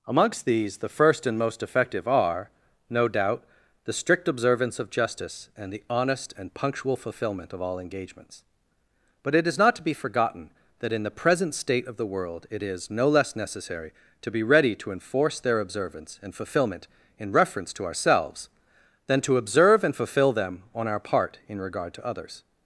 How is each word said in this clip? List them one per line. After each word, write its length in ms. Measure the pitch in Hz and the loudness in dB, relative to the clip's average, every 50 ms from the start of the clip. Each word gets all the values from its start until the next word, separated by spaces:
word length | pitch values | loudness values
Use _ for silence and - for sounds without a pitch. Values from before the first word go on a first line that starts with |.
| _ | _
Amongst 380 | - 117 151 202 233 - - - | 2 4 4 4 4 2 -4 -2
these, 320 | 131 117 113 107 101 - | 0 0 0 0 -2 -6
the 120 | - - 104 | -8 -10 -10
first 380 | - - 151 160 151 - - | 2 6 6 6 6 4 -2
and 100 | 127 113 | -2 0
most 240 | 110 117 113 - - | 0 -2 -2 -2 -6
effective 460 | 110 - - 127 123 - - 95 82 | -10 -2 0 0 0 0 -2 -6 -2
are, 420 | 120 135 131 98 85 85 90 104 - _ _ _ _ _ _ _ _ | 2 2 2 2 2 -2 -4 -8 -12 _ _ _ _ _ _ _ _
no 180 | 117 120 120 | 0 0 0
doubt, 360 | 113 104 107 98 101 117 - _ _ _ _ _ _ _ _ _ | 2 2 0 0 0 -2 -4 _ _ _ _ _ _ _ _ _
the 80 | - 110 | -8 -6
strict 340 | - - - 180 175 - | -4 2 2 2 2 2
observance 520 | 170 143 120 117 123 123 117 127 120 - - | -4 -2 2 2 2 2 2 0 -4 -4 -8
of 100 | 120 98 | -10 -4
justice 600 | - 120 117 110 - - 90 85 - - - _ _ | -2 -2 -2 -2 -2 -10 -12 -12 -12 -16 -18 _ _
and 160 | - 104 95 | -14 -12 -10
the 120 | 101 107 _ - | -12 -12 _ -4
honest 440 | 120 120 127 135 135 127 - - - | -2 0 0 0 -2 -2 -6 -14 -12
and 160 | - 95 90 _ | -12 -12 -12 _
punctual 420 | - - 139 135 - - 135 131 | -4 -4 -4 -4 -4 -2 -2 -2
fulfillment 580 | - - 113 - - 120 110 101 92 85 87 - | -2 -4 -12 -8 -4 -4 -4 -4 -6 -10 -12 -8
of 80 | 90 | -6
all 160 | 90 90 90 | -4 -4 -4
engagements. 680 | 92 92 85 92 95 95 87 - - - _ - - _ _ _ _ _ _ _ _ _ _ _ _ _ _ _ _ | -6 -8 -10 -10 -10 -10 -10 -14 -20 -20 _ -20 -20 _ _ _ _ _ _ _ _ _ _ _ _ _ _ _ _
But 140 | _ 135 143 | _ 4 4
it 100 | 165 160 | 4 4
is 140 | 170 143 147 | 2 2 6
not 160 | 208 240 - | 6 6 6
to 60 | - 160 | 2 -4
be 100 | 170 147 | -4 -4
forgotten 580 | - - 120 101 120 113 - - 85 80 - _ _ _ _ _ _ | -4 -6 -2 0 2 0 0 -2 -8 -16 -16 _ _ _ _ _ _
that 140 | - 113 110 | -4 -2 -2
in 100 | 110 104 | -2 -2
the 80 | 107 | -4
present 420 | - - - 165 180 170 190 156 - | -6 2 4 4 4 4 2 -4 -4
state 320 | - - - 127 127 123 | -4 -2 0 0 0 -2
of 120 | 127 113 | -6 -6
the 80 | 104 117 | -6 -6
world 420 | 101 95 95 90 85 85 85 - - | -4 -4 -4 -4 -6 -8 -12 -10 -10
it 140 | 110 104 101 | -8 -6 -4
is 260 | 98 92 87 - - | -4 -6 -6 -8 -8
no 180 | 104 113 127 | -2 2 2
less 280 | 151 151 147 131 - - | 6 6 4 4 2 -4
necessary 560 | 110 104 - - 104 - - 90 82 80 78 _ _ _ _ _ _ - | -8 -8 -6 -8 -12 -10 -8 -8 -8 -10 -12 _ _ _ _ _ _ -10
to 80 | 120 | -4
be 100 | 104 113 | -2 -2
ready 340 | 110 110 143 156 151 120 101 | 4 6 6 6 6 4 0
to 140 | - - 107 | -2 -8 -10
enforce 480 | 95 87 - - - 127 147 160 - - | -10 -10 -10 -4 -2 0 0 0 -2 -4
their 200 | - 127 117 110 | -2 0 0 0
observance 600 | 104 90 - 104 95 82 78 80 78 - - - - | -2 -4 -6 -6 -6 -6 -8 -14 -16 -16 -18 -14 -14
and 100 | 98 - | -14 -10
fulfillment 540 | - 110 - - 151 131 107 92 85 - _ _ _ _ _ _ _ | -10 -10 -2 0 2 2 2 -2 -8 -12 _ _ _ _ _ _ _
in 120 | 110 98 | -8 0
reference 400 | 101 151 180 - - 104 87 - - | 2 2 2 2 -2 -10 -10 -10 -8
to 120 | - 101 | -8 -6
ourselves 640 | 85 82 - - 170 139 92 - - - - - _ _ _ _ _ _ _ _ _ _ _ _ | -6 -6 0 2 4 4 4 2 -2 -10 -16 -18 _ _ _ _ _ _ _ _ _ _ _ _
than 160 | - 135 135 | 0 0 0
to 160 | - - 131 | 2 2 2
observe 460 | 123 110 104 - 151 175 202 220 214 - | 2 2 2 4 6 8 8 8 6 4
and 120 | 156 135 | -2 -2
fulfill 380 | - 120 - - 143 139 135 120 | -2 -6 -2 2 4 4 4 4
them 300 | 110 95 92 90 87 92 _ _ | 2 -2 -4 -6 -12 -14 _ _
on 140 | 113 113 | -6 -4
our 120 | 110 107 104 | -4 -4 -4
part 380 | _ - - 127 95 85 - - _ | _ 0 2 2 2 0 -6 -18 _
in 140 | - 107 101 | -12 -10 -8
regard 320 | 95 95 87 98 87 85 - | -8 -6 -6 -6 -8 -8 -10
to 120 | - - | -10 -8
others. 380 | 120 107 - 80 - - - _ _ _ _ _ | -8 -8 -8 -10 -12 -18 -20 _ _ _ _ _